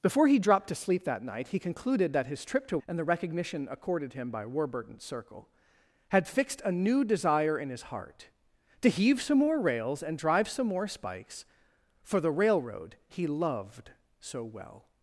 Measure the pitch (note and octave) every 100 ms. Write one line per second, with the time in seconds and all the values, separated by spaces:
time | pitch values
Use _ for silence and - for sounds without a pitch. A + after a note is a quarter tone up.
0 | - C#4 D4+ C#4 G3 G3 - - - F#3
1 | - A2+ A#2+ G#2+ C3 F#3+ F3+ D#3+ B3 C4
2 | E3+ C#3 B2+ C#3+ - C4+ - D#3+ - E3+
3 | D#3 E3+ F3 E3+ F3 E3 C#3 C3+ - E3+
4 | C#3 C3 B2 A2+ G#2+ C#3 D3 B2 A2 A2
5 | - B2 - G2+ - _ _ _ _ _
6 | _ G3 - - C#4 - G#3 F3+ G3 C4
7 | A#3 G3 E3+ D3+ D#3 D3+ C#3 B2 - A2
8 | - - - _ _ _ _ _ B3 E3+
9 | A3 C4+ - C#4 D4 D#4+ F3 A#2+ A2+ C#3+
10 | D#3 D#3 D#3 E3+ G#3+ - A#3+ F3+ G3+ -
11 | F#2+ F#2 - - - _ _ _ _ _
12 | - G3+ D#3+ D3 G#3+ F#3+ A#2+ G#2 E2+ -
13 | _ - E3 D3 E3+ A#2 G2 G2+ - _
14 | _ _ - B2+ A2+ A2 - - _ _